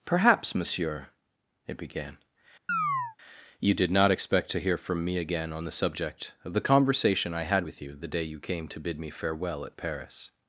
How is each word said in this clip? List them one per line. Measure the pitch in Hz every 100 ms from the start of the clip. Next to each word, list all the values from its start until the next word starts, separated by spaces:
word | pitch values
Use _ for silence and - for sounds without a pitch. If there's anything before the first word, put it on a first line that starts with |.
"Perhaps, | - 180 220 - -
Monsieur," | 95 85 - 80 76 76 _ _ _ _ _ -
it | 82
began, | 78 80 69 - _ _ _ - - 1077 1077 1047 932 855 - - - _
"you | 101
did | 92 90
not | 95 98
expect | 92 - 95 -
to | 92
hear | 92 87
from | - 85
me | 87 90
again | 82 85 80
on | 80
the | 82
subject | - 90 - 80 - - -
of | 90
the | 92
conversation | - 139 135 135 107 95 -
I | 82
had | 82 98
with | 82 -
you | 69
the | 71 78
day | 85
you | 80 76
came | - 87 80
to | -
bid | 80 78
me | 78
farewell | - 82 80 87 73
at | 71 -
Paris. | 85 76 - - - _